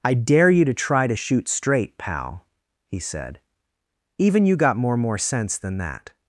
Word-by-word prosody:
"I 125 +1 +1
dare 145 +9 +5
you 175 -2 +5
to 130 - 0
try 130 +2 0
to 115 -3 -2
shoot 120 +3 -2
straight, 135 -7 -1
pal," 90 +1 -9 0.4
he 95 - -9
said. - - -9 0.8
"Even 205 +1 +3
you 190 -1 +3
got 155 -8 +2
more 120 0 -1
more 115 -3 -2
sense 110 0 -2
than 95 -1 -8
that." 85 -9 -10
125 Hz, 180 wpm, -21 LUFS, 105-150 Hz, 0.8 s, dare